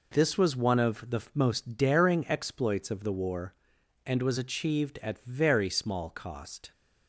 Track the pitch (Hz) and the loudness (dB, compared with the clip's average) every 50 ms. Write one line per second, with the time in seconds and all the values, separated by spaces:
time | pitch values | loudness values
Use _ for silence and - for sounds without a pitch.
0 | _ _ - 143 160 - - - 185 165 135 123 120 123 123 123 120 117 107 - | _ _ 2 2 2 2 4 2 2 2 2 2 2 4 4 4 4 2 0 -2
1 | 117 120 120 113 - - _ 147 135 123 110 - - 120 113 - 139 135 139 160 | -6 -4 -4 -4 -4 -4 _ 2 2 2 2 0 -6 -10 -2 0 2 4 4 4
2 | 175 185 175 170 139 - 156 143 - - - - 127 110 101 95 - - 110 95 | 4 4 4 0 0 -2 -4 -4 -4 -12 -6 -2 0 0 0 -2 -2 -4 -8 -4
3 | 104 107 98 95 95 92 90 87 90 92 _ _ _ _ _ _ _ _ _ _ | -4 -4 -2 -2 -2 -2 -2 -4 -6 -8 _ _ _ _ _ _ _ _ _ _
4 | _ - 131 123 127 131 123 131 127 131 - - - 160 151 151 147 139 - - | _ -4 -2 0 0 0 -2 -2 -4 -6 -8 -4 -2 -2 0 0 -2 -4 -6 -8
5 | - 110 104 - _ 120 123 135 160 156 135 110 101 92 - - - 107 98 90 | -8 -8 -8 -8 _ -12 -2 0 2 4 4 4 2 0 -2 -4 -4 -2 -4 -4
6 | 82 82 _ - - 95 76 71 69 - - - - - _ _ _ _ _ _ | -6 -8 _ -12 -12 -12 -12 -12 -14 -16 -16 -18 -20 -20 _ _ _ _ _ _
7 | _ | _